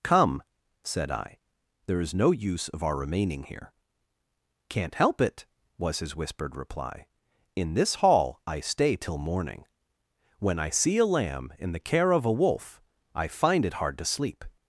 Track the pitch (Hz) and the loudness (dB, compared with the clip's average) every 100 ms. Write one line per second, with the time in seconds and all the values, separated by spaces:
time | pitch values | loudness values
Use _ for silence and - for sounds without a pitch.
0 | - 185 117 69 - _ _ _ - 92 | 4 4 6 2 -8 _ _ _ -8 -4
1 | 69 60 50 - _ _ _ _ - 90 | -4 -4 -8 -16 _ _ _ _ -4 -2
2 | 80 92 135 147 104 87 - 80 82 71 | 0 2 2 2 -2 -4 -6 -4 -2 -2
3 | 69 90 98 71 71 - - _ _ _ | -2 0 0 -2 -8 -14 -14 _ _ _
4 | _ _ _ _ _ _ _ 113 87 - | _ _ _ _ _ _ _ -4 -4 2
5 | 220 - 123 - - _ _ - 85 76 | 2 4 0 0 -20 _ _ -4 -2 -2
6 | 80 80 76 - 73 67 65 73 65 - | -6 -6 -6 -6 -8 -6 -10 -8 -8 -10
7 | - _ _ _ _ - 82 87 190 - | -20 _ _ _ _ -4 0 2 0 4
8 | 196 127 65 - - 76 - - 147 104 | 6 6 4 -4 -6 -6 -4 0 0 0
9 | - 76 76 90 78 50 - _ _ _ | -4 -4 0 -2 -2 -8 -18 _ _ _
10 | _ _ _ _ 101 82 78 - 160 214 | _ _ _ _ 0 0 0 0 2 4
11 | 220 175 90 69 64 - 90 82 - 160 | 4 2 0 -4 -8 -8 -6 -6 0 2
12 | 185 175 117 113 180 - - - _ _ | 4 2 2 2 2 0 -6 -20 _ _
13 | _ - 160 - 160 180 101 - 73 69 | _ -6 -6 0 2 4 2 0 -4 -2
14 | 80 - - - - _ | -6 -4 -4 -6 -16 _